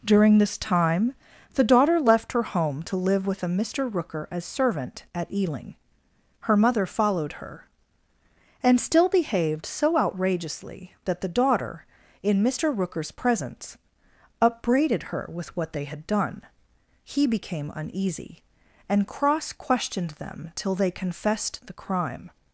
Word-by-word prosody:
During 210 0 +7
this 205 -1 +2
time 180 +5 +2 0.4
the 265 - +4
daughter 265 +8 +6
left 225 -6 +4
her 240 -2 +1
home 160 -8 -2
to 190 - -5
live 190 +1 +1
with 190 -1 -3
a 175 - -1
Mister 225 +8 -2
Rooker 165 -5 -5
as 175 -1 -5
servant 230 - -2
at 170 -1 -5
Ealing. 185 -9 -3 0.7
Her 215 - +3
mother 215 -2 +4
followed 180 -7 -1
her, - - -14 1.0
and 250 0 +6
still 335 +7 +4
behaved 175 - +1
so 315 +2 +1
outrageously 185 - -2
that 180 -2 -2
the 190 - -3
daughter, 250 +9 +1 0.4
in 205 -1 +3
Mister 265 +6 +2
Rooker's 175 - -4
presence, 245 -2 -2 0.6
upbraided 235 - +3
her - - -6
with 175 +1 -9
what 160 -2 -4
they 145 -1 -4
had 150 +2 -11
done. 210 -1 -1 0.6
He 285 0 +1
became 175 -9 -4
uneasy, 170 +1 -6 0.5
and 200 +1 +2
cross 295 +6 0
questioned 195 - -2
them 160 +2 -12
till 190 -1 -2
they 190 -2 +1
confessed 190 +4 -3
the 190 - -14
crime. 180 -3 -5
195 Hz, 140 wpm, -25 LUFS, 175-240 Hz, 1.0 s, During